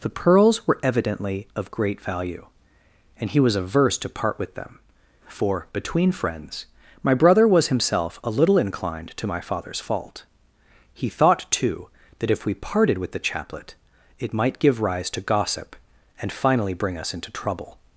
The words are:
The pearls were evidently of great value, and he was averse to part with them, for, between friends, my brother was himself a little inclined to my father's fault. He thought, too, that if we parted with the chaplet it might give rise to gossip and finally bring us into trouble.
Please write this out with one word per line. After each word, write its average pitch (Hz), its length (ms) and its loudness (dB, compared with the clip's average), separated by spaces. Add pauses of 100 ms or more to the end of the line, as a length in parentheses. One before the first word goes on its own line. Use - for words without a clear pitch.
The 117 80 -4
pearls 202 580 4
were 156 140 2
evidently 104 720 -2
of 101 140 -4
great 104 320 -2
value, 90 460 -6 (720)
and 107 100 -4
he 143 100 2
was 123 160 4
averse 104 440 0
to - 100 -10
part - 300 -4
with - 160 -6
them, - 240 -14 (480)
for, 98 460 -4
between 175 380 0
friends, 82 540 -6 (380)
my 135 100 4
brother 180 340 8
was 180 200 4
himself 95 560 -2
a 120 60 -4
little 160 280 2
inclined 85 600 -4
to 110 100 -6
my 87 140 -4
father's - 400 -8
fault. - 420 -6 (720)
He - 160 -6
thought, 165 420 4
too, 87 380 -2 (300)
that 107 120 0
if - 140 0
we 104 80 0
parted 180 440 0
with 92 140 -6
the - 80 -6
chaplet - 560 -8 (440)
it 117 160 -6
might 113 240 0
give 127 220 2
rise 90 320 -2
to - 80 -8
gossip - 560 -4 (440)
and 98 120 -6
finally 117 420 0
bring 90 240 -4
us - 160 -8
into 87 160 -10
trouble. - 480 -8 (180)